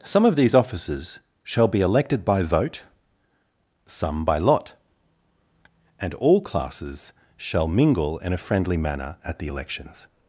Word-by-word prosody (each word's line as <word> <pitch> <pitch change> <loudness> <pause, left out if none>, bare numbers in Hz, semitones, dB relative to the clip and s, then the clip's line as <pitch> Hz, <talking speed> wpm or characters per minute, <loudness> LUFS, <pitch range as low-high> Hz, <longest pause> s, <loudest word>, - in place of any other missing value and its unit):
Some 200 +3 +4
of 235 - +6
these 130 -4 +4
officers 90 - 0 0.2
shall 115 -1 +3
be 100 -1 0
elected 135 +9 +1
by 100 -2 +3
vote, 80 -2 -1 1.0
some 80 +1 -5
by - - +2
lot; - - +2 1.3
and - - -6
all - - +5
classes 70 -1 -8 0.2
shall 80 - -1
mingle 85 - +2
in 90 +2 -5
a 90 - -5
friendly 90 -3 0
manner 70 -4 -5
at - - -8
the - - -8
elections. 70 -1 -9
90 Hz, 140 wpm, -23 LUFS, 75-120 Hz, 1.3 s, of